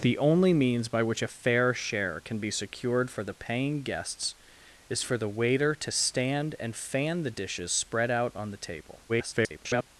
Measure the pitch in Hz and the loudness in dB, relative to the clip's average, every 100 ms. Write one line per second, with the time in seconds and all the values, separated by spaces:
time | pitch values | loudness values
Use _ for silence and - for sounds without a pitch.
0 | 123 - 143 170 185 165 131 120 113 113 | 4 4 4 6 6 6 4 2 0 0
1 | 113 113 117 - 127 120 123 123 - 107 | 2 0 -4 -2 2 4 4 0 -2 -2
2 | 95 82 - 110 107 - 101 - 123 123 | -2 -4 -6 -4 -4 -4 -6 -6 0 0
3 | 123 - 101 - - 120 139 147 127 85 | 0 -4 -8 -8 -4 -2 0 -2 -4 -4
4 | 85 - - - - - - - - - | -6 -6 -8 -8 -20 -20 -20 -20 -6 -4
5 | - 120 110 104 117 131 147 151 - - | -2 -2 -2 0 2 4 2 0 -4 -2
6 | - 131 127 143 156 - 113 110 - 135 | 0 0 0 0 -4 -6 -8 -8 -4 -2
7 | 147 175 147 110 95 - 87 - - 113 | 0 -2 -4 -4 -6 -6 -4 -4 -2 -2
8 | 120 120 120 - 104 101 - 82 - - | 0 0 0 -4 -8 -8 -10 -10 -12 -20
9 | - 117 - - 110 76 - 120 - | 0 0 0 2 0 0 -2 -2 0